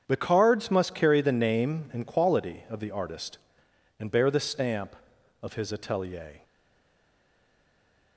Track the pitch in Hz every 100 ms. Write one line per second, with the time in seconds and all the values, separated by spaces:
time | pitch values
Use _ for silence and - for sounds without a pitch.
0 | - 135 - 180 226 233 - 190 175 -
1 | 160 147 143 123 113 113 127 160 139 120
2 | 117 - 180 135 90 85 - 110 104 98
3 | 87 80 - - _ _ _ _ _ _
4 | 107 117 135 143 - - 123 107 98 -
5 | _ _ _ _ - - 104 104 - 101
6 | 92 90 80 73 _ _ _ _ _ _
7 | _ _ _ _ _ _ _ _ _ _
8 | _